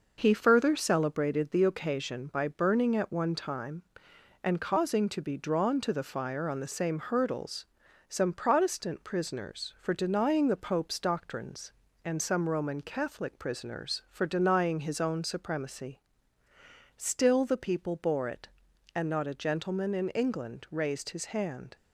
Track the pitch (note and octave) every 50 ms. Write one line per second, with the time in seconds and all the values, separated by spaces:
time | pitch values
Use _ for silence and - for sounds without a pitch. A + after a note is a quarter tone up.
0 | _ _ _ - - G#3+ G#3+ - - C4 A#3 A#3 A#3 D4 D#4 - - - F#3+ D#3+
1 | D#3 D3+ - - D3 D3 C#3+ D3+ D3+ C#3+ - F3+ F#3+ F#3+ F#3 - - E3 C#3 C3+
2 | - - B2+ B2 C3 D3 - C#3 C#3+ D3 D3 - E3+ F#3 G#3 A#3 B3 A#3+ A3+ A3
3 | - - - E3+ E3 E3 E3+ - - - C#3 B2+ A#2 C3+ D3+ F3 - _ _ -
4 | - - - - - _ _ _ - F#3 F3+ E3+ - - D4 D#4 E4+ - - G#3+
5 | G#3 G3 - F#3+ D3+ D3+ C#3 C#3 - D3+ D#3 D#3+ F#3 A3+ C#4 C4+ - - F3 D3
6 | B2+ - - C#3 C3 B2+ C3 C#3+ E3 E3 C#3 C3+ C3+ C#3 - - F3+ E3+ D#3+ D#3
7 | - - A#3 B3 C4 - A#2 A#2+ - - - - - _ _ _ _ - - _
8 | _ _ - - F#3+ F3+ F3 - - B3 B3+ D4+ F#4 F4+ - - - F#3+ D#3 -
9 | _ - - F3+ D#3+ - C3+ B2 G2+ - - - - - - _ - - F3 -
10 | F#3 F3+ G3 G#3 A3+ C#4 D#4 D#4 D4 C4 G3 - - - F#3+ E3+ E3 - - -
11 | - F#3 E3+ E3+ - - - A#2 A#2+ - - - - - _ _ _ _ _ _
12 | _ E3 E3 D#3 - - F#3+ F3 E3+ D#3+ D#3+ D#3 D3 D3 C#3+ C#3+ - - - C4
13 | D4 D4 - - - C3+ _ _ - C#3 B2 - - A#2 A#2 - - - - -
14 | _ _ _ - F#3 D#3+ - F3+ F3+ F#3 F#3 F#3 F3+ E3+ E3 D#3 C#3+ D#3+ D3+ -
15 | E3 D#3+ D#3+ E3 D#3+ - - F3 - - E3 D3 C3+ C3+ - - C3+ B2+ C3 _
16 | _ _ _ _ _ _ _ _ _ _ _ - - - - - - _ _ _
17 | - - - - C4 B3 B3+ C4 C4 A#3+ C4 B3 - F#3+ F3+ F3+ _ F3+ F3 D#3+
18 | - E3+ D#3 C#3 B2+ A#2+ - - - - _ _ _ _ _ _ _ - _ E3+
19 | E3 D#3 D#3+ D#3 D3 C#3+ C#3 - - D#3 D3+ D#3+ - F#3+ F#3 F#3+ G3 G3 G3+ F#3
20 | F#3 F#3 - A3 B3 C4 G#3+ E3 A#2+ A2+ A#2+ C3+ - _ D#3+ D#3 D#3 D3 C#3+ C#3
21 | - - - E3 - - - G#3+ G3+ E3+ C3 B2+ B2 C3 - _ _ _